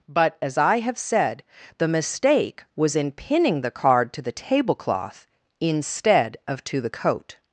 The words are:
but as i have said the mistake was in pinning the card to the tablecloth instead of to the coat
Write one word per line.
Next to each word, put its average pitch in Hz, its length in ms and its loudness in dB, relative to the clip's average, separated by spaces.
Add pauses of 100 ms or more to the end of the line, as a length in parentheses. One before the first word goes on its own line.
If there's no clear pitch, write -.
but 160 340 0
as 135 160 -4
i 170 220 2
have 240 180 -6
said 147 460 -2 (340)
the 165 100 0
mistake 165 760 0 (120)
was 151 200 0
in 143 160 -2
pinning 269 500 0
the 123 100 -4
card 123 420 2
to - 80 -10
the - 100 -6
tablecloth 135 960 -2 (320)
instead 156 800 0 (100)
of 139 180 -6
to 139 160 -4
the 117 80 -4
coat - 500 -4 (160)